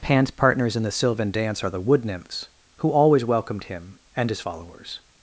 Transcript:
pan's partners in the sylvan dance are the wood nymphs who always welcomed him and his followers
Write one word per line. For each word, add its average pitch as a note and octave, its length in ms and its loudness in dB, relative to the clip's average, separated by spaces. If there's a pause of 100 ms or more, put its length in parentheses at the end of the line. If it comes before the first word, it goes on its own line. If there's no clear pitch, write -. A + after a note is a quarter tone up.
pan's C3+ 300 2
partners B2 440 2
in A2+ 80 0
the G#2+ 80 -2
sylvan A2+ 400 0
dance G#2+ 320 -4
are G2 60 -2
the F#2 100 -6
wood A#2+ 240 2
nymphs F#2 460 -10 (280)
who D#3 140 0
always D3 320 6
welcomed A2 420 -2
him F#2 340 -14 (160)
and A#2+ 140 -2
his G#2+ 120 -6
followers E2+ 640 -12 (220)